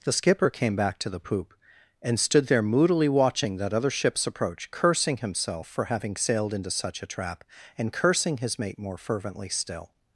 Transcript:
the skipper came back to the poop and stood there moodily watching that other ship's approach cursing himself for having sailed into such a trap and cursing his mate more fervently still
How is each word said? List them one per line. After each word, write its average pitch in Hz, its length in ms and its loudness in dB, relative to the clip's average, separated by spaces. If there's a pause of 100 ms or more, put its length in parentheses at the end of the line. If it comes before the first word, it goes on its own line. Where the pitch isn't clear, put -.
the - 80 0
skipper 175 380 4
came 110 260 0
back 98 240 0
to - 100 -6
the 92 100 -6
poop 95 340 -4 (480)
and 117 180 0
stood 143 280 4
there 120 160 4
moodily 156 440 4
watching 131 500 2
that 101 160 -2
other 123 180 0
ship's - 340 0
approach - 460 -6
cursing 160 460 2
himself 87 500 -6
for - 180 -4
having 104 300 -4
sailed 107 400 0
into 92 160 -6
such - 320 -4
a 95 40 -12
trap 87 360 -8 (340)
and 113 160 -2
cursing 175 440 2
his 113 200 -4
mate 101 220 -6
more 98 180 -6
fervently 98 520 -6
still 85 420 -6 (240)